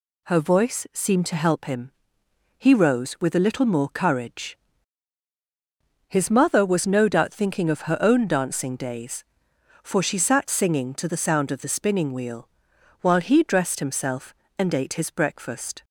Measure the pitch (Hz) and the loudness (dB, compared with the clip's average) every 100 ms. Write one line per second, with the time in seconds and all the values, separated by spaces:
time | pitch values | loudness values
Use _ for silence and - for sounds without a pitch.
0 | _ _ - 175 151 180 240 - - - | _ _ -2 -2 2 2 2 -4 -10 -6
1 | - 185 175 165 165 151 - 123 123 _ | 0 0 0 0 0 0 -4 -8 -8 _
2 | _ _ _ _ _ _ 262 254 160 120 | _ _ _ _ _ _ 4 6 6 4
3 | 127 - 170 175 196 - 247 160 139 - | -4 -4 0 2 2 2 0 2 -2 0
4 | 180 131 120 - - - _ _ _ _ | 0 0 -4 -12 -14 -16 _ _ _ _
5 | _ _ _ _ _ _ _ _ _ _ | _ _ _ _ _ _ _ _ _ _
6 | _ 190 175 220 277 226 196 180 196 202 | _ -2 2 4 4 4 2 0 2 2
7 | 214 180 - - 202 - 165 151 - 165 | 4 2 0 -2 -4 -2 -2 -2 -4 0
8 | 202 247 208 151 131 - 135 127 127 120 | 2 2 0 -2 -2 -6 -8 -8 -8 -10
9 | 120 - _ _ _ _ _ _ - 202 | -12 -14 _ _ _ _ _ _ -2 -2
10 | 170 196 - 269 - - 190 151 127 135 | 0 -2 2 2 0 -2 0 0 -2 -6
11 | 170 170 - 151 135 135 139 - 208 202 | -6 -4 0 0 0 -6 -6 -4 -2 -2
12 | 143 127 123 117 - _ _ _ _ _ | -2 -4 -8 -10 -16 _ _ _ _ _
13 | 180 175 - 294 320 190 175 - 143 - | 2 2 4 2 4 0 0 -4 -4 -4
14 | 139 131 - _ _ - 190 151 135 - | -4 -6 -10 _ _ -4 0 0 -2 -6
15 | 156 - 151 - - 117 - - _ | -6 -2 -2 -2 -12 -10 -10 -14 _